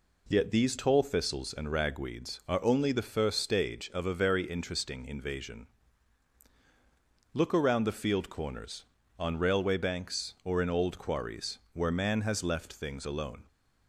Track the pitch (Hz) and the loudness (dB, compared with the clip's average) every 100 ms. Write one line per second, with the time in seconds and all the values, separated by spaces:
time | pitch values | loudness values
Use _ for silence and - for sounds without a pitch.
0 | _ _ - 101 - 113 127 - 135 139 | _ _ 2 2 4 2 2 2 4 4
1 | 139 90 - 69 65 - 76 78 76 73 | 4 0 0 -6 -8 -8 -2 0 0 -2
2 | 65 58 60 - - 90 113 131 143 123 | -8 -8 -12 -14 -2 0 4 4 2 0
3 | - 110 107 - - 101 67 58 - 90 | -2 0 2 0 0 0 0 -4 -6 -4
4 | 90 87 95 92 90 85 - 85 - 65 | -2 2 2 2 0 -4 -4 -6 -6 -8
5 | 64 71 67 67 64 57 62 _ _ _ | -8 -8 -6 -6 -8 -14 -18 _ _ _
6 | _ _ _ _ - _ _ _ _ _ | _ _ _ _ -20 _ _ _ _ _
7 | _ _ _ 123 170 170 139 120 107 - | _ _ _ 0 2 4 4 4 2 0
8 | 107 98 90 - 76 62 53 - - _ | 0 0 0 -6 -6 -6 -12 -14 -16 _
9 | _ - 85 82 90 98 95 95 92 90 | _ -4 -2 2 4 4 2 2 0 -2
10 | 98 - - - 92 90 87 87 90 87 | -6 -6 -8 -10 0 2 4 2 2 0
11 | - 76 58 55 - - _ 82 85 87 | -4 -2 -4 -6 -10 -10 _ 0 2 2
12 | 101 110 107 104 87 82 - - 76 69 | 2 2 0 -2 0 -2 -4 -10 -8 -6
13 | 73 73 71 60 - _ _ _ | -6 -4 -6 -10 -20 _ _ _